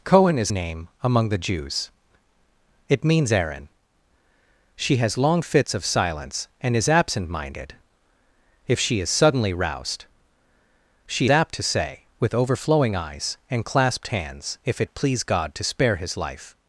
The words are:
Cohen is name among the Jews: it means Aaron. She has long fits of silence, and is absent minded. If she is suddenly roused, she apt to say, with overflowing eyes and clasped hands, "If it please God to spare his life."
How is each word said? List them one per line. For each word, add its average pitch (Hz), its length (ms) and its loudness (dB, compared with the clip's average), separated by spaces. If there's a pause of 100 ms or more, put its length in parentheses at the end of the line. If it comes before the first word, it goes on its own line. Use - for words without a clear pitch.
Cohen 180 360 6
is 107 120 0
name 85 400 -4 (160)
among 120 260 4
the 98 140 0
Jews: 76 480 -4 (960)
it - 160 0
means 156 300 2
Aaron. 76 340 -2 (1080)
She - 200 0
has 117 200 0
long 156 260 2
fits - 320 2
of 98 100 -6
silence, 80 640 -2 (140)
and 120 160 0
is 107 100 0
absent 151 420 2
minded. 71 460 -10 (920)
If 127 100 2
she 110 220 0
is 85 100 -4
suddenly 135 420 2
roused, 80 520 -6 (1000)
she - 240 -2
apt 156 260 2
to 101 80 -6
say, 76 380 -4 (180)
with 113 160 0
overflowing 127 600 2
eyes 76 400 -8 (120)
and 117 160 -2
clasped - 440 0
hands, 71 560 -6
"If 120 160 -2
it - 120 -2
please 131 300 -2
God 82 320 -2
to - 80 -8
spare 120 320 0
his 85 220 -6
life." 71 400 -8 (120)